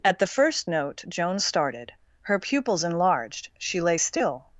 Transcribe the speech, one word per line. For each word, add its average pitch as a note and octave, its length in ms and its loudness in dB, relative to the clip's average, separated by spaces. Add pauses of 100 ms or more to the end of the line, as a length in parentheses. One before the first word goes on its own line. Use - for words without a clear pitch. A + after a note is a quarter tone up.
At F#3+ 140 4
the G3 100 2
first D4 400 2
note D3+ 420 -2
Joan F3 300 -2
started, C3 540 -2 (280)
her G3+ 180 0
pupils A3 440 0
enlarged, E3+ 680 0 (100)
she - 220 -4
lay E3+ 180 2
still. D#3+ 500 -2 (140)